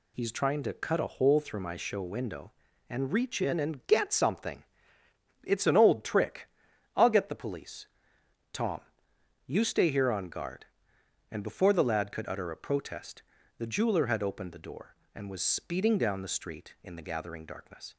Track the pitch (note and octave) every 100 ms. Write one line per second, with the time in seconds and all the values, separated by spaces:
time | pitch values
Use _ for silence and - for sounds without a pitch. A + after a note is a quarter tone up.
0 | _ - A#2 - C3+ D3 B2 - - D#3+
1 | - - C3 D3+ D3 G#2 F2+ F2 - G2+
2 | F2+ G#2+ B2 D#2 F2 _ _ _ _ A#2+
3 | C3+ G#3 B3 - C#3+ E3+ D3+ C#3 - G#3+
4 | A3 - B2 F#2 - C#2+ - _ _ _
5 | _ _ _ _ - F#3+ F3+ D#3+ A3 A#2
6 | - G3+ - - - _ _ _ _ -
7 | A#3 G#3 - B2+ A2+ F2 D2 - - _
8 | _ _ _ _ _ - A2+ E2+ _ _
9 | _ _ _ _ - D#3 A3+ - F3 C3+
10 | C3 G#2 F#2 E2 C#2 C2 - _ _ _
11 | _ _ _ G#2+ G#2 - F#3+ F#3+ C3 G#2+
12 | G2+ - F2+ F#2+ F2 D#2+ - C#3+ - E2
13 | - - _ _ _ _ A#2 F#3 A3+ F#3+
14 | A#2+ A2+ G2+ - F#2 E2 D#2 D2 - _
15 | _ - G2+ F#2+ - - _ F3 G#3+ G#3
16 | A2+ F#2+ F#2+ - F2 D#2+ - - F#2+ E2+
17 | D#2 E2 E2+ E2 D#2 D2+ - - -